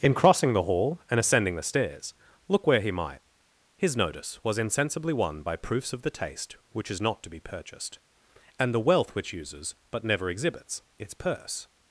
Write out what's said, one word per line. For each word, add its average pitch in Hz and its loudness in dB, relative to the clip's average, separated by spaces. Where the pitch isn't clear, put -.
In 139 6
crossing 165 6
the 98 4
hall 98 0
and 117 4
ascending 107 4
the 82 -6
stairs, 80 -4
look 196 0
where 127 6
he 104 0
might, 85 -4
his 165 -2
notice 78 -4
was 107 0
insensibly 147 -2
won 78 -2
by 82 -4
proofs - -4
of 123 -10
the 151 -4
taste - -8
which 107 -8
is 95 -6
not 107 -2
to - -16
be 80 -14
purchased, - -12
and 123 0
the 117 2
wealth 143 2
which - -4
uses, 76 -10
but 113 -6
never 101 0
exhibits, 107 -4
its - -14
purse. - -6